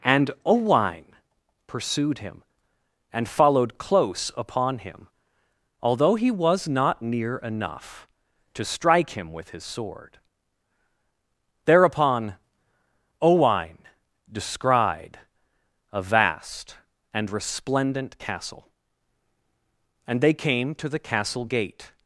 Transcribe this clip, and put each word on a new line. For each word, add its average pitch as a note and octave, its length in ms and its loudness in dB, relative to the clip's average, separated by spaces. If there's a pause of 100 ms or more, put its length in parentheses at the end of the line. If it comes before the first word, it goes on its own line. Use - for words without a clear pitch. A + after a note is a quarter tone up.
And C#3 280 4 (140)
Owain C#3+ 600 2 (600)
pursued D3 520 -4
him, - 240 -14 (680)
and A#2 160 -4
followed C#3 500 4
close D3 600 0
upon B2+ 420 -4
him, F#2+ 280 -16 (720)
although C3+ 340 4
he A3+ 140 0
was F3+ 380 0
not C3+ 340 0
near A#2 360 -4
enough G#2+ 720 -10 (460)
to A2+ 100 -8
strike E3+ 480 0
him E2+ 220 -10
with D#2+ 160 -12
his - 140 -14
sword. - 560 -12 (1500)
Thereupon C#3+ 680 4 (880)
Owain A#2 580 4 (520)
descried G#2+ 840 -2 (760)
a G2+ 120 -4
vast F#2 720 0 (360)
and G#2+ 180 -4
resplendent C3+ 880 -4
Castle. - 500 -10 (1400)
And B2 160 -2
they D3+ 120 4
came C#3 420 -2
to D#3 140 -8
the D3 100 -6
Castle A#2+ 460 -4
gate. A2+ 460 -6 (140)